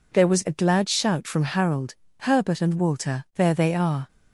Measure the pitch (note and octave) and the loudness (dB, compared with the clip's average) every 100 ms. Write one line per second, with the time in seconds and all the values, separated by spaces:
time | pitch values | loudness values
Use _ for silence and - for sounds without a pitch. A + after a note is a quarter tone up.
0 | _ G3+ F3+ F#3 F#3 D#3+ F3 F3+ G3+ - | _ 2 4 2 -2 0 2 2 0 -2
1 | A3+ E3 - E3 C#3+ F#3 F#3 C#3 C3 - | 0 -2 -2 -2 -2 0 0 -2 -6 -12
2 | - _ - C4+ G3 E3 E3+ E3+ F3 C#3+ | -20 _ 0 0 0 0 0 0 0 -2
3 | C#3+ C3 - - F3 E3 E3 F3 F3 C#3+ | -4 -6 -8 0 0 2 0 0 0 -2
4 | C3+ _ _ | -6 _ _